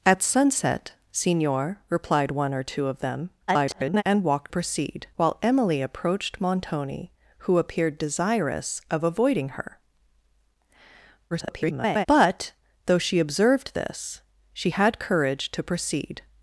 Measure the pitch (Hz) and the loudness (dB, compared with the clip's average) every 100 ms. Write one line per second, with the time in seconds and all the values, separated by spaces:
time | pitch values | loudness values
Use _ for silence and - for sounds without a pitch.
0 | 190 190 - 254 277 - 131 - - _ | 6 4 4 4 4 2 -2 -2 -8 _
1 | _ - 185 170 151 135 147 202 _ 170 | _ -2 0 2 2 0 -4 -8 _ -4
2 | - 151 139 139 139 135 131 - 135 131 | 2 2 2 -2 -2 -2 -4 -4 -4 -2
3 | 135 127 170 _ - 165 139 - 135 208 | -6 -6 -10 _ 0 2 2 -2 0 0
4 | 196 202 170 143 - 180 - - 147 - | 2 2 2 0 0 -6 -4 -4 -4 -8
5 | - - 165 - 220 262 214 147 131 - | -14 0 0 2 2 2 2 0 -2 -2
6 | 170 196 - - 185 185 - 151 139 143 | -2 -2 -4 -4 -2 -2 -2 -6 -4 -8
7 | 180 _ _ _ - 175 165 - 165 147 | -12 _ _ _ 2 2 2 -2 -2 -2
8 | 151 143 185 233 143 78 - - _ 160 | -6 -2 0 0 0 -2 -6 -10 _ -2
9 | 165 175 254 226 135 - - - _ _ | 0 2 2 2 -4 -8 -12 -14 _ _
10 | _ _ _ _ _ _ _ _ - - | _ _ _ _ _ _ _ _ -20 -20
11 | - _ _ 170 - - 160 147 226 196 | -20 _ _ -8 -6 -4 -2 0 0 0
12 | 185 294 185 - - _ _ _ - 180 | 4 6 6 2 -12 _ _ _ 0 2
13 | - 180 151 147 220 262 - - - - | 2 0 0 2 4 4 0 -6 -6 -8
14 | - - _ _ _ - 180 190 208 - | -12 -14 _ _ _ -4 -2 2 2 0
15 | - 175 135 139 - - - 170 - 151 | -2 0 0 -2 -6 -8 -4 -4 -2 -6
16 | - - - _ | -6 -16 -18 _